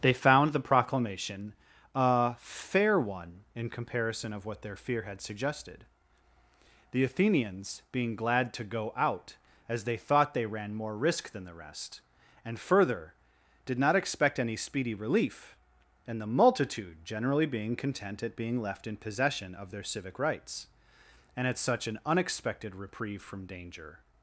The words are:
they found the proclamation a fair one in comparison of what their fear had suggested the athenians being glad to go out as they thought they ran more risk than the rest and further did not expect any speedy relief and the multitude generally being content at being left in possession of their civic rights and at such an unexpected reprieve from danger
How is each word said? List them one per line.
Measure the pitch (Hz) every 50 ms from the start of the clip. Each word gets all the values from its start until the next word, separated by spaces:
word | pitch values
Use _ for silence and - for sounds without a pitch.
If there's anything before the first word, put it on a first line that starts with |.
they | - 131 123
found | - - 135 131 139 147 156 147
the | 143
proclamation | - - 135 127 123 - 139 131 120 107 95 92 - - 101 98 101 107 104 _ _ _ - - _ _ _
a | 135 131 127 123 120 120 120 120 -
fair | - - - - - - - 190 208 214 214 175
one | 120 101 98 90 85 87 85 92 104 _ _
in | 117 117 113
comparison | - - 117 - - 120 113 113 107 - - 110 104
of | 101 92
what | 110 104 -
their | - 107 98
fear | - - - 120 113
had | 95 104 98 95
suggested | - - 104 101 127 143 147 - - 92 85 - - _ _ _ _ _ _ _ _ _ _ _ _ _ _ _ - _ _ _ _ _
the | - 127
athenians | 131 127 - - 190 220 202 143 117 101 92 95 95 - - - _ _
being | - 127 123 117 110
glad | 101 110 117 120 123 127 120
to | - - 113
go | 98 117 113 107 110 -
out | - 147 147 107 90 - - - _ _ _ _ _ _ -
as | 117 117
they | 104 120 117
thought | 107 - - 147 143 147 139 -
they | 131 117
ran | 107 107 107 104 104
more | 104 110 110 110 107
risk | 107 127 165 165 - - -
than | - 104
the | 92 90 85
rest | 82 78 76 76 - - - - - _ _ _ _ _ _ _ _ _
and | 117 117 110
further | - - 180 202 185 131 117 90 80 78 _ _ _ _ _ _ _ _ _ _ _
did | - 127 120
not | 139 147 170
expect | 196 - - - - 151 139 - -
any | 123 117 110
speedy | 104 - - - 139 131 117 110
relief | 95 107 113 156 226 190 107 - - - - - _ _ _ _ _ _ _ _ _ _
and | - 117 113
the | 107
multitude | 107 117 151 226 254 - - 139 - - 117 101 87 80 80 82
generally | - 107 107 117 131 139 151 160
being | 151 127 110 107 113 120
content | - - 139 131 - 104 98 101 -
at | 113 113 -
being | - 113 117 120 123
left | 110 101 98 - -
in | 113 107
possession | - - 110 104 113 131 143 139 - 101 92 92
of | 98 101 92
their | 101 101
civic | 98 - - 107 90 92 -
rights | - 135 156 143 82 - - - - - _ _ _ _ _ _ - - - - - _ _ _
and | 127 127 127
at | 120 -
such | - - 120 113 - 117
an | 110 - _
unexpected | 151 165 185 180 - - - - 117 104 - - 107 92
reprieve | 95 98 95 - - 117 104 101 98
from | - - - 98 95
danger | 92 95 90 87 87 82 85 78 76 80 - _ _ _ _